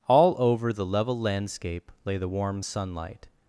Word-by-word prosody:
All 165 +8 +8
over 120 -1 +3
the 100 -2 -4
level 105 +6 0
landscape 100 -5 -4
lay 100 -1 -2
the 95 -1 -4
warm 100 +1 -3
sunlight. 95 -4 -7
100 Hz, 155 wpm, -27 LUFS, 95-115 Hz, -, All